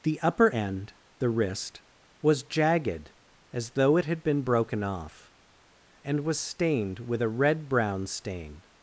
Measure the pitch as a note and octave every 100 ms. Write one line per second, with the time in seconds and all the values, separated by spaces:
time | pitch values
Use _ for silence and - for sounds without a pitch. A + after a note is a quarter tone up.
0 | D#3 D3+ E3 - A3+ B2+ G2+ F#2+ G#2 _
1 | _ _ B2 A2+ G2 G2 - - _ _
2 | _ _ D3+ C#3+ - D#3 D#3 E3+ B2+ E2
3 | D2+ _ _ _ _ B2+ A2+ C3+ C3+ E3
4 | D#3 E3 D#3 C#3+ B2+ A#2+ A#2 A2 G2+ F#2
5 | D#2 - - _ _ _ _ _ _ _
6 | C#3 D3 D3+ D3+ - - E3 C#3 G2 F#2+
7 | A#2+ A#2 A#2 A2+ C#3+ D#3+ C#3+ B2+ G#2+ G2
8 | F#2+ - G#2+ F2+ D#2 D2 _ _